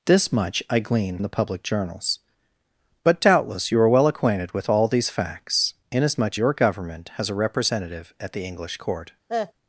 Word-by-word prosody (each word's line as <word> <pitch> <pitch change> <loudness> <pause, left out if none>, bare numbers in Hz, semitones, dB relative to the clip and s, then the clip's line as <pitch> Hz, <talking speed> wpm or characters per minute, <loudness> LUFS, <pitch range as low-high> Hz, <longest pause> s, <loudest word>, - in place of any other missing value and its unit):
This 185 +2 +5
much 110 -9 -1
I 120 - +2
glean 105 -5 -2
the 100 - -3
public 95 -5 -3
journals; 100 -5 -2 0.9
but 170 +1 +4
doubtless 110 - +4
you 115 +1 +3
are 115 - +7
well 130 +5 +6
acquainted 100 - -1
with 100 - -6
all 110 +1 +4
these 120 0 +1
facts, - - -1 0.2
inasmuch 125 -6 0
your 120 +6 +2
government 90 - -2
has - - -3
a 100 - -5
representative 105 -6 -2
at - - -10
the 100 - -6
English 90 -2 -9
court. - - -7
110 Hz, 165 wpm, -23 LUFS, 95-125 Hz, 0.9 s, are